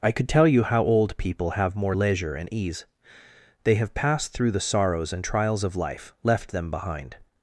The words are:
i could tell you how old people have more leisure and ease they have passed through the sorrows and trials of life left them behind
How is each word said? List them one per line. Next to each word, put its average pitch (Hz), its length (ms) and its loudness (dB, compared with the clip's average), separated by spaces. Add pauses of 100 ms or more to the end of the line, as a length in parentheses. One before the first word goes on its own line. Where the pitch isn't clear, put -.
i 107 80 4
could 127 160 -2
tell 160 200 6
you 123 160 6
how 117 200 0
old 110 340 2
people 87 340 -4
have 95 240 -2
more 98 200 -2
leisure 92 420 0
and 82 180 -8
ease 95 320 -6 (800)
they 113 100 6
have 107 200 0
passed 147 380 -2
through 120 200 0
the 95 80 0
sorrows 90 520 0
and 90 100 -6
trials 107 400 0
of 95 120 -4
life 73 380 -6 (100)
left 113 280 0
them 85 200 -4
behind 78 460 -8 (260)